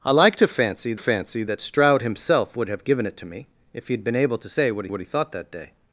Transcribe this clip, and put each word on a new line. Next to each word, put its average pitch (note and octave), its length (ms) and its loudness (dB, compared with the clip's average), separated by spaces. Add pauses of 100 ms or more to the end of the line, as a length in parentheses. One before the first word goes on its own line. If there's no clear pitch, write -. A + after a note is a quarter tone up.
"I - 60 0
like D#3+ 280 6
to B2+ 100 6
fancy A2+ 480 -2
fancy A2 500 -2
that G#2 160 -4
Stroud C#3+ 400 4
himself A#2 560 -2
would A#2 100 -2
have G2+ 160 -6
given B2+ 240 0
it - 100 -8
to - 80 -14
me, F2 220 -14 (260)
if - 140 -12
he'd A#2 160 -4
been A#2+ 140 -2
able B2+ 220 0
to G2+ 100 -14
say C3+ 240 0
what G2+ 160 -6
what F#2+ 160 -6
he F2+ 40 -12
thought D#3 280 -4
that F2 180 -12
day." E2 220 -14 (200)